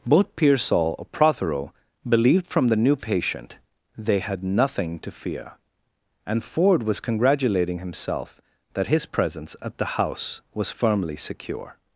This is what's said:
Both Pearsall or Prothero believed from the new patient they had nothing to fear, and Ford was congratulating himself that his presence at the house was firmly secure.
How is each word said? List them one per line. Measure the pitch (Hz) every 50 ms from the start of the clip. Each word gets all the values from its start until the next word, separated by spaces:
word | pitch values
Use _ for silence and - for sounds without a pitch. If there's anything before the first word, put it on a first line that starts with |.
| _
Both | 120 139 180 202 - _
Pearsall | - 160 143 139 127 - - 104 87 80 82 80
or | - 92
Prothero | _ - - 156 156 147 - 98 82 73 69 71 69 _ _ _ _ _ _ _ 123
believed | 120 117 113 127 160 190 180
from | _ - 165 131 120
the | 113
new | 107 113 131 147
patient | 135 - 113 104 90 - - - 64 60 - - - _ _ _ _ _ _ _ 120
they | 107 110 101 98
had | - - 101 90
nothing | 95 95 95 104 131 135 - - 90 82 85 82
to | - 101
fear, | - - - 92 80 65 - - - _ _ _ _ _ _ _ _ _ _ _ _ _ _
and | - 110 113
Ford | - - - 160 175 202 190 139 113
was | 110 104 -
congratulating | - - 113 107 117 131 147 139 139 117 101 92 87 85 87 85
himself | 92 90 85 - - - 82 69 64 - - _ _ _ _ _ _ _ _
that | 98 95
his | 95 147 160 -
presence | _ - - 95 80 80 82 76 85 - -
at | - - - -
the | 104 - -
house | - 98 78 67 - - - - - _ _ _
was | 107 101 -
firmly | - - 120 113 107 101 90 80 76
secure. | - - - 95 _ - - 78 57 50 - - _ _ _ _